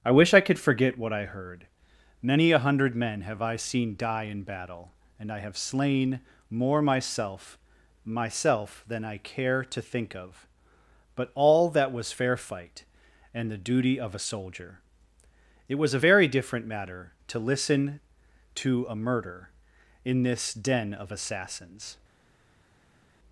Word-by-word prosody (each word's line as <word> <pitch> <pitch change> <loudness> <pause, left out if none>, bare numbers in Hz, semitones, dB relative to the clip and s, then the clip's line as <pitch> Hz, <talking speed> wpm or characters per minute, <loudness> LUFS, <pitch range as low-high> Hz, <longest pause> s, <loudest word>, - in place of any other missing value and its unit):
I - - 0
wish 160 +9 +8
I 195 - +12
could 190 -1 +1
forget 130 -2 +2
what 115 -2 -4
I 105 -1 -3
heard. 90 -3 -14 0.6
Many 150 +7 +5
a 155 - +7
hundred 135 -3 +2
men 115 -3 -3
have 105 +3 -10
I 115 0 -2
seen 115 -1 -2
die 110 0 -3
in 105 -1 -8
battle, 90 -2 -12 0.3
and 110 0 -10
I 105 - -7
have 105 -2 -11
slain 130 -1 0 0.3
more 130 +7 +1
myself 120 -8 -2 0.5
myself 110 -2 -2
than 115 -1 -7
I 105 -2 -9
care 130 +5 -2
to 130 -1 -8
think 115 -3 -7
of, 90 -8 -16 0.7
but 125 -1 -5
all 155 +5 +6
that 140 -5 +2
was 115 -2 -6
fair 125 0 0
fight 85 -7 -13 0.5
and 115 -1 -6
the 105 - -9
duty 130 +6 +1
of 115 -5 -8
a - - -9
soldier. 95 -3 -8 0.9
It 135 - -2
was 150 -1 +1
a 135 - +1
very 180 +3 +8
different 130 -3 -2
matter 95 -5 -10 0.2
to 120 - -6
listen 140 +3 0 0.6
to 125 -1 -1
a 115 - -8
murder 105 -6 -5 0.6
in 125 0 +1
this 125 -1 -1
den 110 -3 -1
of 100 0 -14
assassins. 95 -1 -9
115 Hz, 150 wpm, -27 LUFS, 100-130 Hz, 0.9 s, I